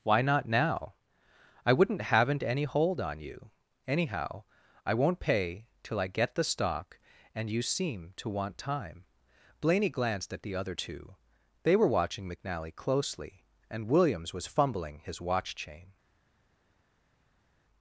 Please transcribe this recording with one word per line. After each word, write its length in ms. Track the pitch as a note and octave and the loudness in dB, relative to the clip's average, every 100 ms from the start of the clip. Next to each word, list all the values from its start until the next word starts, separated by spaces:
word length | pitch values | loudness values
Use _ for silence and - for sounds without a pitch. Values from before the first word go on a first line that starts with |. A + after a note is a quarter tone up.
"Why 200 | A2 G#2+ | 4 4
not 240 | C3+ C#3+ - | 4 0 2
now?" 480 | A2+ D#3+ G2 - - _ _ _ _ - _ | 2 2 -2 -8 -16 _ _ _ _ -20 _
"I 100 | - | 2
wouldn't 280 | C3 F#3+ F#3+ | 4 4 2
haven't 400 | G#2+ A2+ A#2+ C#3+ | 4 4 4 0
any 220 | A#2 C3 | -2 -2
hold 360 | D3 D3+ E3+ D#3+ | 0 2 2 0
on 200 | E2+ D#2 | -4 -6
you. 320 | D2 - - _ _ _ - | -10 -12 -16 _ _ _ -4
Anyhow, 580 | D3+ D#3 F#2+ C#2+ G2+ - _ _ - | -2 0 -2 -4 -8 -14 _ _ -8
I 120 | - | -2
won't 240 | A2+ D3 F3+ | 2 2 2
pay 480 | - A2+ F2 F#2 A#2 _ | 0 2 0 -6 -16 _
till 160 | - G#2+ | -6 -2
I 80 | F#2+ | -2
get 260 | G#2 A#2+ | 0 0
the 100 | - | 0
stock, 540 | D#3+ - G2 D#2 - - _ - - | -2 0 0 -2 -6 -20 _ -20 -12
and 160 | A2 A2 | -8 -2
you 100 | A2 | -2
seem 520 | A#2+ - F#3 G#2 E2+ | -2 -2 -2 -4 -10
to 120 | - A#2 | -8 -4
want 300 | G2+ G2 F#2 | -2 -4 -6
time." 480 | C3+ C#3+ E2+ E2+ - _ _ _ - _ | -6 -6 -6 -14 -20 _ _ _ -20 _
Blaney 300 | D3+ F#3+ G3+ | 0 2 2
glanced 420 | B2+ A#2+ G2+ - | 0 0 -2 -4
at 80 | F2+ | -8
the 140 | - | -4
other 180 | F#2 F#2+ | -4 -4
two. 460 | F2 - D#2 E2+ F#2+ _ _ _ _ | -6 -8 -10 -12 -20 _ _ _ _
They 120 | D#3 | 4
were 100 | G3 | 6
watching 440 | F#3+ G#2 F2 - F#2+ | 6 4 2 -2 -8
McNally 440 | E2+ G2 E2+ D#2+ | -6 -6 -4 -6
closely, 720 | - - C3+ C#3+ - D2 - _ _ _ | -6 0 0 0 -8 -12 -14 _ _ _
and 200 | A2+ G#2+ | -8 2
Williams 440 | D#3 E3+ F2+ E2+ | 4 4 2 -6
was 140 | F2+ - | -8 -2
fumbling 520 | - C#3 G2 D#2 D2+ | 2 2 0 -6 -8
his 200 | - E2+ | -10 -6
watch 340 | F2 F#2 - | 0 0 -2
chain. 380 | - - D2+ F#2+ _ _ _ _ _ _ _ _ _ _ _ _ _ _ _ _ _ _ _ | -12 -12 -14 -20 _ _ _ _ _ _ _ _ _ _ _ _ _ _ _ _ _ _ _